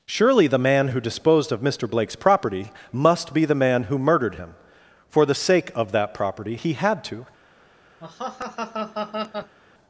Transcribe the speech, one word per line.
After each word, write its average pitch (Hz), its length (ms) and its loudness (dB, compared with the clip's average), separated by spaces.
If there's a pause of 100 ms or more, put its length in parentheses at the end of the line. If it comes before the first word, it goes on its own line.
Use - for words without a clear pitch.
Surely 226 420 4
the 131 100 2
man 135 320 2
who 127 100 -2
disposed 147 520 2
of 110 100 -2
Mister 131 260 -2
Blake's 110 280 -2
property 110 560 0 (200)
must 156 420 2
be 160 100 4
the 147 100 2
man 127 300 2
who 139 140 -2
murdered 131 380 0
him 82 220 -16 (540)
for 151 160 4
the 135 100 0
sake - 380 0
of 110 180 -2
that 104 220 -2
property. 104 420 -6
He 151 200 -4
had 175 320 -2
to 117 220 -12 (2750)